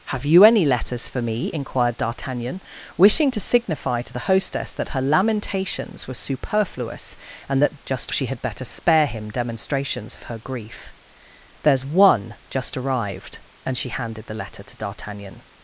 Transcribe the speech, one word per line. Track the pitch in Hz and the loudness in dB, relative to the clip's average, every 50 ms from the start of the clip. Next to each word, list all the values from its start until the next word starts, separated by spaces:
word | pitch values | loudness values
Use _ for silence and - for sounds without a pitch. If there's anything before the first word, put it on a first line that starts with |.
| _ | _
"Have | - - 127 127 | -6 -8 -4 2
you | 143 160 175 202 | 6 8 10 10
any | 220 233 220 170 | 10 8 6 4
letters | 143 127 117 - - 123 120 - | 4 2 2 2 0 0 0 -2
for | - - 127 | -2 -2 -2
me?" | 117 117 110 113 139 - | -2 0 0 -2 -2 -2
inquired | - 151 135 - - 131 123 120 113 | -4 -4 -6 -2 0 0 0 0 0
D'Artagnan, | - 127 113 110 - - 135 127 123 117 123 160 190 - - - - - - - | 0 -4 -2 -2 -4 -4 -4 -6 -4 -4 -6 -6 -8 -12 -16 -20 -18 -18 -12 4
wishing | - 180 214 - - 311 277 | 6 6 6 8 6 2 2
to | - 202 | 2 0
signify | - - - 240 - - 160 - - 135 123 120 | 0 2 2 2 2 0 -6 -2 -2 -2 -2 -2
to | 120 - | -2 -4
the | - 123 - - | -8 -6 0 2
hostess | 190 196 - - - 117 110 - | 4 4 4 2 -2 -2 -4 -4
that | - - 123 - | -4 -4 -4 -2
her | - 135 | -2 -2
lamentations | 131 135 151 170 202 226 220 214 - - - 190 190 - - - 123 - - - - | 2 2 2 4 4 2 0 0 -2 -4 -4 -4 -2 -2 -4 -4 -6 -6 -6 -6 -6
were | - 127 | -4 -6
superfluous | - - - 135 - - - - 214 202 - - 139 120 113 110 117 - - - - - - - - - - | -6 -4 -4 -4 -4 -4 -2 0 0 0 0 -4 -6 -6 -6 -2 0 2 2 0 -2 -8 -18 -18 -18 -4 0
and | 139 135 | 2 2
that | 143 - - 135 - | 2 2 0 -6 -6
just | - - - - - | -6 -4 -4 -2 -4
she | - - 135 | -2 -2 -2
had | 110 131 120 | -2 -4 -4
better | - 120 - - 127 | -4 -6 -4 0 2
spare | - - - - 180 160 160 151 | 2 2 4 4 4 4 4 4
him | 127 110 110 107 107 | 2 -2 -6 -6 -4
demonstrations | - 127 120 120 117 110 - - - 135 139 - - 120 107 110 - | -4 -4 -4 -2 -2 -2 -2 0 0 -2 -2 -4 -6 -6 -6 -8 -10
of | - - | -10 -8
her | - 117 110 | -8 -8 -8
grief. | - - 131 123 104 110 - - - - - - - - - - - - - - - - - - - | -6 -8 -8 -8 -8 -10 -14 -16 -16 -18 -20 -20 -20 -20 -20 -20 -20 -20 -20 -20 -20 -20 -20 0 2
"There's | 151 135 127 131 | 2 2 4 0
one | 139 151 180 202 185 135 104 101 101 104 - - - | 0 4 6 6 6 6 4 -2 -10 -14 -16 -16 -6
just | - 131 - - - | -4 -4 -4 -2 -4
arrived," | 135 123 135 131 123 107 101 - - - - - - - - - - - | -4 -2 -2 -2 -2 -2 -4 -6 -8 -10 -12 -16 -16 -18 -20 -20 -10 -6
and | 139 127 | -4 -4
she | - - 123 | -4 -4 -6
handed | - - 127 113 110 110 104 | -6 -6 -6 -6 -6 -8 -8
the | - 110 | -8 -8
letter | 110 98 - - - | -8 -8 -8 -10 -12
to | 101 - - | -14 -14 -10
D'Artagnan. | - 107 101 98 - - 107 104 101 101 98 92 113 - - - - | -8 -8 -6 -6 -8 -10 -10 -10 -10 -10 -12 -14 -14 -20 -20 -20 -20